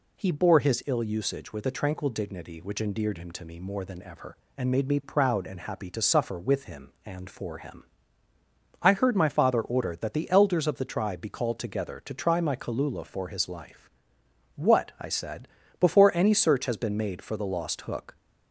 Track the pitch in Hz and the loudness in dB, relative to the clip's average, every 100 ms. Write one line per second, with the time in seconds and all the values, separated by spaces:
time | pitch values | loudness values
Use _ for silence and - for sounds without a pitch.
0 | _ _ 190 147 180 160 135 120 - 123 | _ _ -2 4 6 6 6 0 0 -2
1 | 110 107 - 82 76 107 127 127 147 151 | 0 -2 -2 -6 -8 -4 -4 -2 -2 0
2 | 143 110 104 92 85 82 95 101 107 101 | -2 -2 -4 -6 -10 -10 -8 -4 -2 0
3 | 107 87 85 - 82 85 95 101 92 90 | -2 -2 -8 -10 -12 -10 -6 -6 -6 -10
4 | 90 - - - _ - 127 131 135 143 | -12 -14 -16 -16 _ -4 0 0 0 -2
5 | - - 135 110 87 90 - 98 92 113 | 0 2 2 2 -2 -8 -8 -8 -8 -4
6 | - 156 - 90 104 135 - 76 69 _ | 2 2 2 -6 0 0 -2 -14 -14 _
7 | - 92 92 - 92 78 - - - _ | -12 -10 -10 -10 -10 -8 -12 -16 -20 _
8 | _ _ _ _ _ _ _ _ 180 196 | _ _ _ _ _ _ _ _ 4 4
9 | 254 202 156 - 131 123 - 123 92 82 | 2 4 2 4 4 4 0 0 -2 -4
10 | 110 151 - 190 208 170 147 139 127 131 | -4 -4 4 4 6 2 -2 -4 -4 -2
11 | 107 90 101 - 117 117 104 101 87 69 | -2 -4 -8 -4 -2 -2 -4 -4 -4 -8
12 | - 135 170 170 165 131 - 117 143 95 | -10 -2 0 2 0 -2 -4 -2 -2 -4
13 | - 95 90 92 - 85 - - _ _ | -6 -6 -6 -6 -6 -6 -12 -20 _ _
14 | _ _ _ _ _ - 175 160 - - | _ _ _ _ _ -2 4 4 2 -12
15 | 82 - 78 80 127 _ _ _ 170 - | -8 -6 -6 -10 -14 _ _ _ 4 8
16 | 196 175 202 208 - 135 - 110 110 104 | 8 6 2 4 4 2 0 -2 -2 0
17 | 107 90 - 107 101 92 80 - - 76 | -2 -6 -6 -4 -2 -2 -4 -8 -6 -8
18 | - _ _ _ _ | -8 _ _ _ _